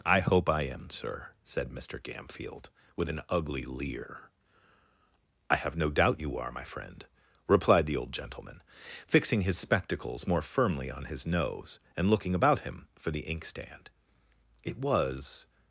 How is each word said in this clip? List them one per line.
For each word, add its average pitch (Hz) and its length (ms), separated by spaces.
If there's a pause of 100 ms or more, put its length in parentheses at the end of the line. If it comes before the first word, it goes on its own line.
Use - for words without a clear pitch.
"I 95 160
hope 90 280
I 76 140
am, 62 260
sir," - 400 (140)
said 65 280
Mister 62 280
Gamfield, - 680 (260)
with 85 120
an 78 220
ugly 73 360
leer. 64 640 (1160)
"I - 100
have - 180
no 78 160
doubt 85 280
you 65 200
are, 62 120
my 62 120
friend," - 420 (420)
replied 95 380
the 73 120
old 62 140
gentleman: - 520 (420)
fixing 127 360
his 90 180
spectacles 69 680
more 87 160
firmly 73 480
on 69 160
his 71 220
nose, 64 500 (180)
and 90 140
looking 104 240
about 120 280
him - 340
for - 160
the 76 160
inkstand. - 640 (720)
It 87 140
was 78 680 (240)